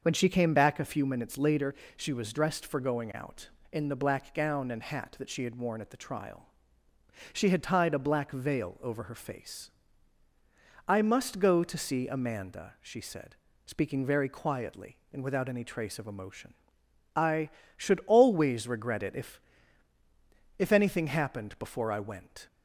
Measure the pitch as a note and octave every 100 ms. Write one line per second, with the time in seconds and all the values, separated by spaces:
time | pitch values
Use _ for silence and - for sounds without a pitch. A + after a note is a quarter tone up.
0 | E3+ D#3+ F#3 F#3 E3+ D3 D3 - C#3+ D3+
1 | C3+ B2+ A#2 - D3 D3+ C#3 - - -
2 | - B2 G#2+ A#2+ D#3 - - D3 B2+ A#2+
3 | A2+ - - - - - - D#3+ D3 C3
4 | C#3 C3+ - - D3+ D3 B2+ A2+ - C#3+
5 | - - C3 - A#2+ A#2+ A#2+ A2 G2+ -
6 | - A#2+ G2+ - - _ _ _ _ _
7 | _ - - - G3+ F3+ - F#3 E3+ D3
8 | C3+ D3 C#3+ C3+ C3+ C3+ F2+ - A#2+ A2
9 | G2 A#2 - F#2+ - - - _ _ _
10 | _ _ _ _ _ _ _ - - G3+
11 | G#3+ B3 - F#3+ F#3+ F3 E3+ E3 - C3
12 | B2+ C3+ B2 A2 F#2+ F#2 F#2 - - A#2
13 | - - - - _ _ - - D3 C3+
14 | C3 C#3+ C3+ - D#3+ C3+ G#2+ - G2 _
15 | _ C#3+ C3 C3 C3 B2 A#2 - G#2+ -
16 | G#2+ G2+ F#2+ - - _ _ _ _ _
17 | _ - D#3+ D#3+ D#3 - - _ - F#3
18 | - A3 C4 F3+ D3 A#2+ A2 A#2 A2+ A2
19 | G2+ - - - _ _ _ _ _ _
20 | _ _ _ _ _ - F#3+ G#3 G3+ F3+
21 | D#3 D#3 C#3 - G#2 - - - A2 G#2
22 | G#2 G2 - - - _